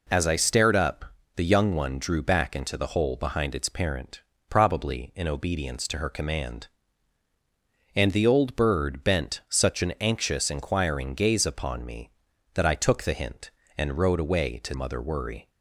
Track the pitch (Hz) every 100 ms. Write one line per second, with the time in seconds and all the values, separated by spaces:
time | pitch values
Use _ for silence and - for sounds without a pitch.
0 | - 92 82 80 - 113 110 101 80 -
1 | - - _ - 85 101 104 82 67 67
2 | 78 82 73 90 65 69 67 - - 90
3 | 71 64 73 - 71 67 - - 85 65
4 | - - _ _ _ 107 107 85 71 64
5 | 62 - 85 71 90 85 67 62 - 76
6 | 73 - 76 78 64 58 - _ _ _
7 | _ _ _ _ _ _ _ _ _ 104
8 | 101 104 113 135 131 - 113 90 71 67
9 | - 92 - - _ - 98 - 90 -
10 | 107 113 - 69 - 71 - 98 87 69
11 | 65 67 107 110 78 - 69 62 60 57
12 | - _ _ _ _ - 82 76 - 120
13 | - 73 62 - - _ _ - 73 69
14 | 92 87 78 90 67 58 - 65 64 64
15 | 67 76 58 58 - _